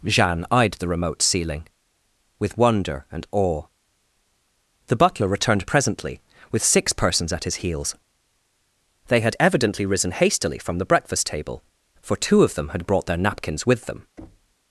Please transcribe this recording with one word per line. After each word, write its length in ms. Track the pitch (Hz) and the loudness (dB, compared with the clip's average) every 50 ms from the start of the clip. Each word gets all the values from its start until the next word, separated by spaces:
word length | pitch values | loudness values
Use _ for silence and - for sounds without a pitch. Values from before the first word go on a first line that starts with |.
| - | -2
Jeanne 420 | 104 101 117 104 90 85 82 87 - | 0 2 4 4 2 2 -2 -2 0
eyed 240 | - 123 120 101 - | 2 2 2 2 0
the 140 | - 90 | -4 -4
remote 340 | 87 87 82 87 82 - - | -2 -2 0 -2 -2 -2 0
ceiling 460 | - - - 92 85 82 73 76 80 - _ _ _ _ _ _ _ _ _ _ _ _ _ _ | 0 0 0 0 -2 -4 -6 -8 -10 -14 _ _ _ _ _ _ _ _ _ _ _ _ _ _
with 180 | 104 98 - | -4 -4 0
wonder 480 | 107 120 120 113 101 90 87 71 67 - _ | 2 2 2 2 2 -2 -2 -6 -8 -10 _
and 160 | - 78 - _ | -12 -12 -10 _
awe. 320 | - 104 98 90 80 73 - _ _ _ _ _ _ _ _ _ _ _ _ _ _ _ _ _ _ _ _ _ _ _ _ | -2 0 0 0 -2 -4 -8 _ _ _ _ _ _ _ _ _ _ _ _ _ _ _ _ _ _ _ _ _ _ _ _
The 80 | - 127 | -4 4
butler 320 | 110 170 180 - - 107 | 4 4 4 4 0 0
returned 400 | 92 101 98 - - 107 98 90 | 0 0 0 2 2 2 0 0
presently 560 | - - 143 131 120 98 - - 71 64 - _ _ _ - - _ | 2 0 2 2 2 -4 -4 -6 -10 -10 -10 _ _ _ -20 -12 _
with 120 | - 113 - | -4 0 0
six 300 | - - 196 190 - - | 2 2 2 2 0 -2
persons 400 | - 117 92 85 - 85 80 90 | 0 0 0 2 0 -2 -2 -4
at 100 | 82 - | -4 -4
his 120 | 90 - | -6 -6
heels. 400 | - - 90 82 73 71 - - _ _ _ _ _ _ _ _ _ _ _ _ _ _ _ _ _ _ _ _ _ _ | -4 -4 -4 -4 -4 -6 -8 -8 _ _ _ _ _ _ _ _ _ _ _ _ _ _ _ _ _ _ _ _ _ _
They 120 | - 123 120 | 0 0 2
had 160 | 110 113 - - | 2 0 2 2
evidently 460 | 147 185 180 147 120 107 98 - 101 | 2 2 4 2 0 0 0 -2 -2
risen 260 | 95 98 92 - 90 | 0 0 0 0 -4
hastily 460 | 90 - 180 208 - - - 82 67 | 0 2 2 2 2 0 -4 -4 -4
from 200 | - - - 85 | -6 -6 -6 -4
the 80 | 87 95 | -4 0
breakfast 400 | - 170 160 - - - - - | 2 0 0 0 -2 -6 -4 -4
table, 380 | - - 76 76 - 60 - _ _ _ _ _ _ _ _ | -4 -6 -6 -6 -8 -10 -12 _ _ _ _ _ _ _ _
for 140 | _ - 101 | _ -4 -4
two 260 | - - - 208 208 165 | -4 2 4 6 6 6
of 100 | 107 - | 4 2
them 160 | - 73 73 | -4 -6 -4
had 160 | - 87 85 | -6 -8 -2
brought 220 | - 101 90 - | 0 0 0 0
their 100 | - 85 | -2 -2
napkins 480 | 85 92 104 - - - - 76 78 - | 0 0 0 -2 -2 -8 -8 -6 -2 2
with 200 | 120 127 113 - | 2 2 2 0
them. 200 | - - - - _ _ - - - _ _ _ _ _ _ _ _ | -10 -10 -10 -14 _ _ -20 -20 -20 _ _ _ _ _ _ _ _